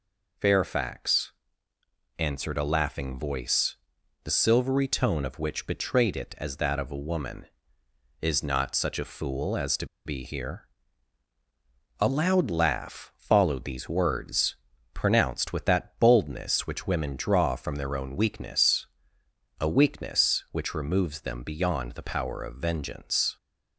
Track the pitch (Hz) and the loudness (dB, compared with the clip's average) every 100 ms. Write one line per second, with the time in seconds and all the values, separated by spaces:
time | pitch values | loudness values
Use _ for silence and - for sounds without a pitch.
0 | _ _ _ _ 101 98 87 73 64 - | _ _ _ _ 4 4 2 -2 -4 -6
1 | - - - _ _ _ _ _ _ _ | 0 0 0 _ _ _ _ _ _ _
2 | _ - 78 69 - 76 73 80 76 - | _ 2 2 4 0 0 4 4 2 0
3 | 67 65 73 67 60 - - - _ _ | -4 -2 -2 -2 0 0 0 -6 _ _
4 | _ _ 78 - - 117 127 135 135 - | _ _ -4 0 4 4 4 0 0 2
5 | 123 80 69 - 78 - - 87 - 127 | 2 2 -2 -2 -4 -4 -6 -6 0 2
6 | 117 69 62 - 73 67 73 69 69 71 | 2 0 -8 -6 -6 -2 0 0 -2 -6
7 | 73 82 65 52 50 _ _ _ _ _ | -2 -2 -4 -10 -16 _ _ _ _ _
8 | _ _ 80 76 73 67 67 - 76 - | _ _ -2 0 0 0 0 -2 -2 -4
9 | 71 - 73 67 80 107 71 - 76 _ | -8 -6 -4 -2 -2 -2 -2 -4 -6 _
10 | - 69 65 71 64 85 _ _ _ _ | -8 -8 -6 -6 -6 -8 _ _ _ _
11 | _ _ _ _ _ _ _ _ _ _ | _ _ _ _ _ _ _ _ _ _
12 | 110 135 175 190 131 82 82 55 82 - | 0 2 2 2 2 2 2 2 -6 -14
13 | - _ - 107 87 67 67 64 - 85 | -18 _ 4 6 6 0 -4 -8 -4 0
14 | 85 60 - - - - _ _ _ - | 0 0 -4 -4 -4 -6 _ _ _ -2
15 | 101 113 69 58 - 80 - 90 - _ | 2 4 2 -2 -4 -2 2 2 0 _
16 | 117 120 73 58 50 - - - - 85 | 6 6 2 -8 -4 -4 -4 -6 -2 -2
17 | 73 69 - 98 76 62 - 71 69 69 | -2 -4 2 2 2 0 -4 -4 -4 -4
18 | 67 69 110 - 53 - - - - _ | -4 -2 -2 -2 -6 0 2 2 -4 _
19 | _ _ _ _ _ _ 78 98 147 - | _ _ _ _ _ _ 2 4 4 2
20 | - - - - - 80 - 80 73 95 | -6 -2 -2 -2 -4 -6 -4 -4 0 0
21 | 85 76 - 60 67 78 90 73 60 - | 0 -4 -8 -6 -6 -2 0 0 -4 -8
22 | - 80 64 53 57 62 82 82 69 52 | -6 -4 -4 -6 -8 -4 -2 -2 -6 -10
23 | - - - - _ _ _ | -6 -4 -4 -6 _ _ _